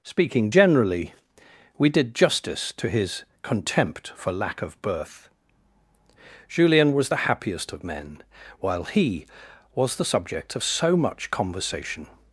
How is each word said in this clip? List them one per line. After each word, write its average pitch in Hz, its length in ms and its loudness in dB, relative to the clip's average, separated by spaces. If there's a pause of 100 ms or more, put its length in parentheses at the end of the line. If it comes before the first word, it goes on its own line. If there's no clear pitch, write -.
Speaking 127 460 0
generally, 110 640 4 (640)
we 147 120 4
did 139 260 0
justice - 640 0
to - 120 -4
his 101 360 -2 (180)
contempt - 720 -2
for - 160 -6
lack 95 300 -6
of 80 200 -10
birth. 85 480 -6 (1200)
Julien 156 460 4
was 139 160 0
the 151 100 -2 (100)
happiest 104 460 -4
of 92 100 -14
men, 76 400 -10 (360)
while 90 260 -2
he 123 400 0 (500)
was 127 220 0
the 170 80 -4
subject - 500 -4
of 123 80 -4
so 170 340 0
much 135 340 -2
conversation. 90 760 -6 (280)